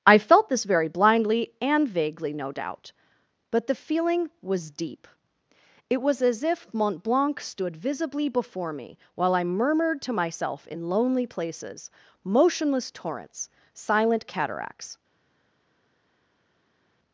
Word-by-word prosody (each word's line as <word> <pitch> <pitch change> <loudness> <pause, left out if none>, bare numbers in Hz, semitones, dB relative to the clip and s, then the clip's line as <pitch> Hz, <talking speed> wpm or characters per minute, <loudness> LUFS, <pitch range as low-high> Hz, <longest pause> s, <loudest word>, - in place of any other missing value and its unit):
I 205 +1 +12
felt 340 - +7
this 255 -4 +1
very 175 -6 +2
blindly 220 +6 +4
and 295 +3 +3
vaguely, 160 - -3
no 135 -2 -6
doubt; 145 - -9 0.6
but 230 0 0
the 270 - +1
feeling 335 +3 -1
was 180 -5 -4
deep. 165 +2 -9 0.8
It 250 +1 +1
was 280 -2 +1
as 245 -1 +2
if 335 +2 -1
Mont 210 -7 -1
Blanc 275 +5 +1
stood 180 -4 -6
visibly 290 - -3
before 185 -9 -4
me, 145 - -12 0.2
while 180 +1 +2
I 180 - +1
murmured 300 - +1
to 250 - -3
myself 165 -6 -3
in 170 +2 -9
lonely 245 +6 +1
places 165 -7 -9 0.3
"Motionless 275 - +3
torrents! - - -9 0.2
silent 220 +1 +1
cataracts! - - -6
225 Hz, 125 wpm, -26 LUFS, 175-280 Hz, 0.8 s, I